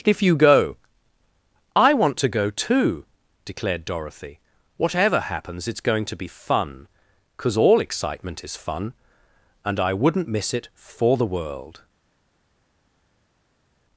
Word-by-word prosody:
"If 210 Hz, 0 st, +3 dB
you 180 Hz, -4 st, +5 dB
go 145 Hz, -1 st, +6 dB, 1.0 s
I 270 Hz, +3 st, +7 dB
want 150 Hz, -, +2 dB
to 135 Hz, -, +2 dB
go, 105 Hz, -5 st, -1 dB
too," 240 Hz, -, 0 dB, 0.4 s
declared 85 Hz, -3 st, -5 dB
Dorothy. 80 Hz, -3 st, -9 dB, 0.4 s
"Whatever -, -, +2 dB
happens 85 Hz, 0 st, -7 dB
it's 115 Hz, -, -6 dB
going 110 Hz, -1 st, 0 dB
to -, -, -7 dB
be -, -, -9 dB
fun 70 Hz, 0 st, -4 dB, 0.5 s
'cause -, -, -2 dB
all -, -, +7 dB
excitement -, -, -6 dB
is -, -, -8 dB
fun 100 Hz, +10 st, -7 dB, 0.7 s
and 105 Hz, 0 st, -2 dB
I 95 Hz, 0 st, +1 dB
wouldn't 160 Hz, -, +1 dB
miss 110 Hz, -1 st, -3 dB
it 120 Hz, -, -5 dB
for 120 Hz, +3 st, 0 dB
the 125 Hz, -, +1 dB
world!" 85 Hz, -9 st, -8 dB
110 Hz, 130 wpm, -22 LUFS, 90-145 Hz, 1.0 s, I